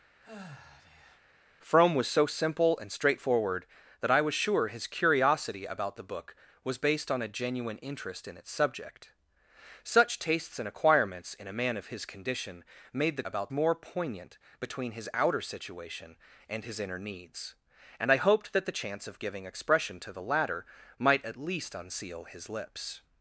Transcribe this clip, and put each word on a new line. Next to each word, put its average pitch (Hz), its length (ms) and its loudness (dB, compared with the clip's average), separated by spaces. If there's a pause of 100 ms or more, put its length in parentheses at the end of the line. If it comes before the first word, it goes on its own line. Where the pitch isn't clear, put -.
(1600)
Frome 165 340 6
was 123 140 2
so 151 180 6
simple 160 520 2
and 104 120 -10
straightforward 113 760 0 (340)
that 120 100 0
I 139 120 6
was 151 120 -2
sure 160 340 0
his 110 180 -8
curiosity 135 800 2
about 101 300 -4
the 104 60 -12
book 92 320 -8 (300)
was 127 140 -2
based 151 320 0
on 127 100 2
a 110 80 -2
genuine 120 500 -4
interest 135 480 -10
in 90 120 -12
its - 120 -18
subject. - 640 -4 (680)
Such - 360 4
tastes - 400 -2
and 113 80 -4
acquirements 104 680 4
in 98 120 -14
a 98 80 -8
man 120 220 0
of 98 120 -8
his - 180 -8
condition 95 580 -6 (280)
made 147 240 0
the 131 60 -4
about 101 300 -4
more 156 240 2
poignant 117 600 -8 (220)
between 123 320 -6
his 107 200 -10
outer 139 280 2
situation 85 760 -12 (320)
and 110 160 -6
his 113 140 -8
inner 92 200 -4
needs, 92 560 -10 (440)
and 135 140 6
I 135 40 10
hoped 208 360 4
that 190 140 0
the - 60 -4
chance 101 340 -6
of 104 120 -12
giving 98 280 -6
expression 101 540 0
to 104 120 -12
the 92 100 -8
latter 110 420 0 (340)
might 135 260 4
at 113 120 -8
least 156 380 -6
unseal 87 500 -10
his - 240 -14
lips. - 520 -8 (200)